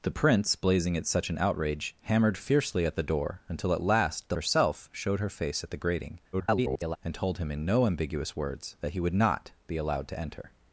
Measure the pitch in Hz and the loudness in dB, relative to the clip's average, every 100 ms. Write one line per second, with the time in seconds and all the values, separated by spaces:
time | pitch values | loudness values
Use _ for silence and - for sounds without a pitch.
0 | - - 156 107 101 - 95 92 85 85 | -2 2 4 4 2 0 4 4 2 0
1 | - 87 - 82 95 - 76 76 - _ | 0 -2 0 0 0 2 -2 -2 -6 _
2 | - 113 110 95 - 143 - 92 82 - | 0 4 4 2 2 2 2 0 0 0
3 | 78 78 73 - - 82 92 80 90 110 | 0 0 -2 -6 -8 -4 0 0 4 4
4 | 82 - _ 80 - 160 98 - - - | 2 -2 _ -4 0 2 2 0 -12 -6
5 | 98 98 101 - 76 - - 76 87 85 | -2 0 -2 -4 -4 -4 -8 -4 -2 -2
6 | - - _ 92 90 113 127 - 82 82 | -4 -14 _ -4 0 0 0 -2 -4 -4
7 | 85 - 95 87 78 73 80 117 117 80 | -6 -2 -2 0 -2 -2 2 2 2 2
8 | 78 76 67 - 71 67 - - 76 87 | -2 -2 -4 -4 -6 -6 -12 -8 -6 -2
9 | 87 92 110 - - - - 80 76 71 | 0 2 2 0 -8 -20 -6 -4 -2 -2
10 | 69 - 80 - - _ _ | -4 -6 -6 -8 -16 _ _